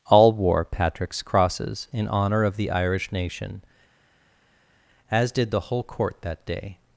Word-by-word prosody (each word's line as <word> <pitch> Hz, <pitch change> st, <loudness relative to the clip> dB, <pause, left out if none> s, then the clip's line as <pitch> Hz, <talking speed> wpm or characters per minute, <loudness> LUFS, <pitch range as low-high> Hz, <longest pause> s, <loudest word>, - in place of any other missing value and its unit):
All 110 Hz, +2 st, +10 dB
wore 90 Hz, -5 st, +1 dB
Patrick's -, -, -3 dB
crosses 90 Hz, -2 st, 0 dB
in 105 Hz, -1 st, -3 dB
honor 105 Hz, +1 st, +2 dB
of 105 Hz, -1 st, 0 dB
the 105 Hz, -2 st, -3 dB
Irish 90 Hz, +1 st, -1 dB
nation, 90 Hz, -3 st, -6 dB, 1.5 s
as 120 Hz, +3 st, +2 dB
did 120 Hz, -3 st, 0 dB
the 105 Hz, -3 st, -1 dB
whole 125 Hz, -1 st, -2 dB
court -, -, -4 dB
that -, -, -9 dB
day. 100 Hz, -2 st, -8 dB
100 Hz, 145 wpm, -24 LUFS, 90-110 Hz, 1.5 s, All